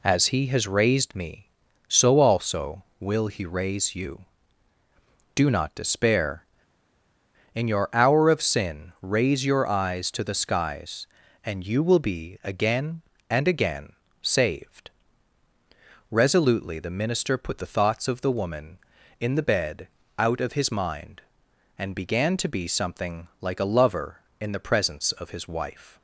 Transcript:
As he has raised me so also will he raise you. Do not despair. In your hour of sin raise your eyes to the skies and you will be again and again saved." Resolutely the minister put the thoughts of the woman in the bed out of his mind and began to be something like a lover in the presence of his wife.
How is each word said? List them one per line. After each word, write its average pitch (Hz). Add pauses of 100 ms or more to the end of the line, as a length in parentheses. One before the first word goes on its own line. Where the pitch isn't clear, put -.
As 92
he 135
has 123
raised 113
me 85 (420)
so 131
also 90 (180)
will 104
he 101
raise 95
you. 76 (1120)
Do 139
not 80
despair. 82 (1080)
In 117
your 101
hour 147
of 156
sin 85 (100)
raise 127
your 139
eyes 92
to -
the 101
skies 80 (380)
and 95
you 117
will 180
be 90
again 120 (260)
and 135
again 82 (280)
saved." - (1200)
Resolutely 117
the 85
minister 113
put -
the -
thoughts 107
of 123
the 135
woman 85 (420)
in 123
the 151
bed 85 (300)
out 117
of 127
his 143
mind 80 (560)
and 98
began 123
to 175
be 90
something 85 (160)
like 92
a 101
lover 104 (240)
in 107
the 98
presence -
of -
his -
wife. 80